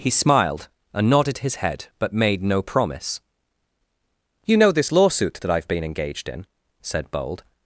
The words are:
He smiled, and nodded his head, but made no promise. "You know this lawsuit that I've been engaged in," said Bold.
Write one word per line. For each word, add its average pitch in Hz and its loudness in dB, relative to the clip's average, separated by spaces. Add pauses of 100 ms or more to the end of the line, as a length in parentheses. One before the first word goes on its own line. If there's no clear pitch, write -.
He 131 -2
smiled, 113 0 (280)
and 107 2
nodded 143 2
his 135 -6
head, 78 -4 (140)
but 98 -2
made 104 0
no 98 0
promise. - -4 (1300)
"You 220 6
know 214 6
this 151 0
lawsuit 165 2
that 90 -2
I've 85 0
been 85 -2
engaged 78 -6
in," 71 -10 (340)
said - -6
Bold. 73 -6 (220)